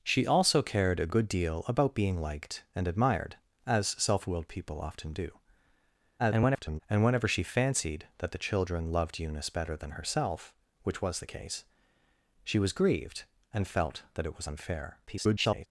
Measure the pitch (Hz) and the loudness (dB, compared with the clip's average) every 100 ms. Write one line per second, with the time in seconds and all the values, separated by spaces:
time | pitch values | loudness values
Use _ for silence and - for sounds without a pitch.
0 | - 131 120 156 185 156 - 104 92 85 | 2 2 4 6 6 4 2 2 4 2
1 | 85 113 107 92 82 80 - 120 139 117 | 2 2 2 0 0 0 -2 2 2 2
2 | 98 90 76 73 - - - - 87 87 | 0 0 -2 -6 -10 -14 -8 -2 -2 2
3 | 131 92 - - _ _ - 113 101 - | 2 2 -4 -12 _ _ 0 2 2 -2
4 | - 101 - 87 80 95 85 76 78 - | 2 2 0 -4 -4 -10 -8 -6 -6 -8
5 | 78 78 82 - _ _ _ _ _ _ | -8 -6 -6 -10 _ _ _ _ _ _
6 | _ _ 117 110 120 135 - 78 _ 104 | _ _ 2 4 4 2 -2 -8 _ 4
7 | 113 123 107 - 90 120 131 131 80 76 | 4 4 0 0 0 2 2 0 -2 -6
8 | - - 87 - - 101 92 87 82 82 | -12 -8 -6 -6 -2 0 0 0 0 0
9 | 82 - 80 76 - 87 80 78 76 82 | 0 -4 -6 -4 -4 -4 -4 -6 -8 -8
10 | 85 151 120 80 - _ _ _ - - | -4 -2 -2 -4 -10 _ _ _ -6 -2
11 | 95 - - - - - - _ _ _ | -4 -4 -8 -12 -10 -10 -12 _ _ _
12 | _ _ _ _ - 107 98 - 190 92 | _ _ _ _ 0 2 2 2 2 2
13 | - - - _ _ 107 95 95 80 - | -4 -14 -16 _ _ -4 0 0 0 -4
14 | - - 80 - - 73 - 82 71 - | -10 -6 -6 -6 -8 -8 -6 -6 -6 -14
15 | - 98 107 107 - 98 - | -12 0 2 4 2 0 -4